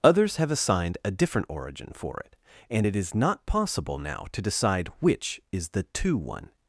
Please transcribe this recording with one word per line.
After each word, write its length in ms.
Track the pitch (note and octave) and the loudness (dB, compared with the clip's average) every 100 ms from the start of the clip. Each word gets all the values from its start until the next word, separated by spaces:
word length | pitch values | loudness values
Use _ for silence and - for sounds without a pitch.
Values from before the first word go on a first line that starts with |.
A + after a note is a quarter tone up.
Others 340 | D3+ F3 G#3+ - | 8 6 2 0
have 120 | D#3 | 0
assigned 480 | D3+ - F#2 E2+ F2 | 0 2 2 2 -2
a 60 | G#2 | -4
different 340 | F#2 F3 A2+ - | 0 0 0 -2
origin 440 | D2+ C2+ C#2 - | -8 -8 -12 -14
for 260 | - D2+ - | -10 -8 -8
it, 100 | - _ _ - - | -14 _ _ -20 -4
and 180 | A2 G#2 | 2 2
it 100 | G2+ | 2
is 180 | F2+ | 0
not 320 | G#2+ D3+ G#3 - | 2 2 0 0
possible 520 | G#3 G#3 - C#2+ C#2+ | 0 0 -4 -4 -6
now 300 | D2 B1 - | -6 -8 -8
to 100 | - | -6
decide 500 | G#2 - A2 F#2 E2 - | -4 0 2 2 -2 0
which 420 | E3 - - - _ | 0 0 -4 -12 _
is 180 | F#2 E2 | -6 -2
the 140 | G2 | -4
two 320 | - - F#3 C3 | -4 -2 0 0
one. 340 | C2 G1+ G1+ _ | -4 -10 -14 _